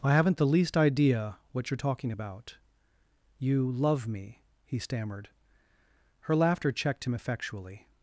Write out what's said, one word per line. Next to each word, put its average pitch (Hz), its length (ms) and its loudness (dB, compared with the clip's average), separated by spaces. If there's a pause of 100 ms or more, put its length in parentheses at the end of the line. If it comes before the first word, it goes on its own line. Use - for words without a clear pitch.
"I 139 100 2
haven't 160 240 4
the 147 100 2
least 165 280 2
idea 131 640 2 (140)
what 127 180 -6
you're 135 80 -4
talking 131 340 -4
about." 101 480 -10 (800)
"You 131 320 0
love 131 380 0
me" 104 360 -8 (220)
he 123 140 -4
stammered. 104 500 -6 (920)
Her 156 160 0
laughter 165 340 2
checked - 340 -4
him 120 100 -2
effectually. 104 760 -8 (140)